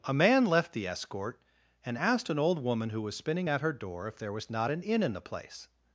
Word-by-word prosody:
A 135 - -1
man 220 - +7
left 170 -3 +3
the 105 -4 -4
escort, 90 -7 -7 0.4
and 120 - -4
asked 230 - +2
an 160 -3 -1
old 160 -1 +2
woman 115 -2 -1
who 110 0 -4
was 105 -1 -5
spinning 160 +5 -2
at 145 -2 +1
her 160 +1 +1
door 95 -6 -9
if 110 - -9
there 105 -2 -7
was 110 +2 -8
not 115 +4 0
an 155 +4 -2
inn 215 +1 +1
in 115 - 0
the 90 - -9
place. - - -11
140 Hz, 250 wpm, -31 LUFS, 110-170 Hz, 0.4 s, man